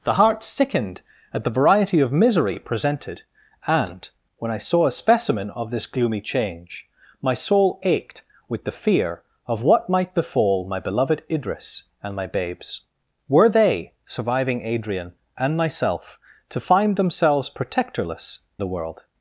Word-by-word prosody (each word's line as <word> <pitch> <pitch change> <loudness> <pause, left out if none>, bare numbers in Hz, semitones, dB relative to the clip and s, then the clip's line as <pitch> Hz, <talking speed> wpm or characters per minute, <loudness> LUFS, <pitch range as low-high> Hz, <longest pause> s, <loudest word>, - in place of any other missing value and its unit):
The - - +1
heart 220 +2 +4
sickened 165 - 0 0.3
at - - -4
the 115 -1 -3
variety 190 +6 +5
of 135 -4 +2
misery 185 - +3
presented; 145 +5 -4 0.5
and, - - -1 0.3
when 115 - -5
I 110 - -3
saw 170 - +2
a - - +1
specimen 220 - +2
of 115 0 -7
this 115 -2 -2
gloomy 120 -5 -2
change, 85 -4 -5 0.3
my 130 -1 0
soul 195 - +3
ached 185 - -1 0.3
with - - -5
the - - -4
fear - - 0 0.2
of 115 -2 -3
what 145 - +4
might 185 0 0
befall 100 - +1
my 95 0 -4
beloved 130 +12 -1
Idris 155 -4 -2 0.2
and 100 -1 -8
my 95 -1 -4
babes. 90 -1 -5 0.5
Were 155 +11 +7
they, 220 -2 +2
surviving 125 0 -1
Adrian 105 -6 -4 0.2
and 135 +4 0
myself, 165 -3 0 0.3
to - - -3
find 200 +3 +3
themselves 160 -7 +2
protectorless - - -1 0.2
the 100 - -5
world? 80 -3 -7
130 Hz, 145 wpm, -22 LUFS, -, 0.5 s, Were